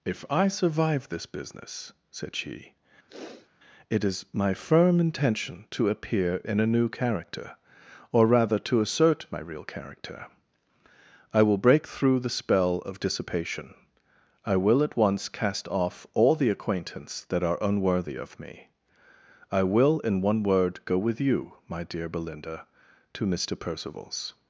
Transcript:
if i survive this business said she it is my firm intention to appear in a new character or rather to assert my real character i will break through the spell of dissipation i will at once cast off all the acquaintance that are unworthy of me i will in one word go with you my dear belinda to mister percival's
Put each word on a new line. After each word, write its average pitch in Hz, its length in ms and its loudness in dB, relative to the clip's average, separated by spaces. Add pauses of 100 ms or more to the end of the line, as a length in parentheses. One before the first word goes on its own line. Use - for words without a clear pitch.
if - 260 -6
i 165 180 2
survive 160 640 0
this - 180 -8
business - 640 -12 (160)
said - 260 -12
she - 380 -10 (1160)
it 107 140 0
is 98 280 -2
my 98 220 0
firm 175 460 4
intention 127 720 -2
to 113 180 0
appear 92 480 0
in 104 220 -2
a 110 80 2
new 117 200 2
character - 680 -6 (560)
or 113 160 6
rather 113 320 4
to 117 220 2
assert 156 500 2
my 78 80 -6
real 78 240 -10
character - 640 -14 (1040)
i 110 100 6
will 104 140 6
break 127 300 6
through 131 320 2
the 123 100 -4
spell 90 520 2
of 92 180 -10
dissipation - 720 -4 (720)
i 101 140 0
will 107 260 4
at - 140 -4
once 101 320 2
cast - 380 -4
off 90 460 -4
all 123 220 4
the 147 140 0
acquaintance 92 760 -6
that 87 180 -2
are 85 200 -2
unworthy 92 520 0
of 64 240 -12
me - 300 -18 (840)
i 95 120 2
will 123 360 4
in 98 220 0
one 104 220 2
word 92 420 2
go 90 120 0
with 113 220 -2
you 123 380 -2 (100)
my 85 160 -8
dear 82 260 -8
belinda 80 580 -8 (460)
to - 120 -4
mister 92 300 -2
percival's - 800 -10 (160)